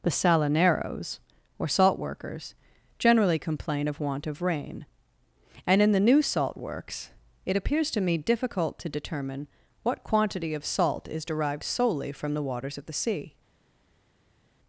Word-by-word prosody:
The 175 - +2
salineros, 165 0 +2 0.4
or - - -1
salt 190 +5 +5
workers - - -8 0.4
generally 220 -8 +5
complain 150 -2 -3
of 150 0 -4
want 145 -1 -3
of 150 +1 -6
rain; 175 -5 -3 0.8
and 190 +2 +6
in 210 +1 +6
the 195 - +4
new 255 +9 +6
salt - - 0
works, - - -8 0.3
it 190 - 0
appears 295 +10 +1
to 215 - 0
me 175 -3 +2
difficult 200 - -1
to 170 - -6
determine 145 -1 -6 0.4
what 245 +3 -1
quantity 190 -7 0
of 150 0 -7
salt 170 -6 0
is 160 0 -5
derived 150 -2 -2
solely 195 - 0
from 145 +1 -5
the 150 - -1
waters 135 +1 -5
of 145 - -17
the 155 - -10
sea. 220 +9 -2
160 Hz, 150 wpm, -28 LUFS, 150-200 Hz, 0.8 s, and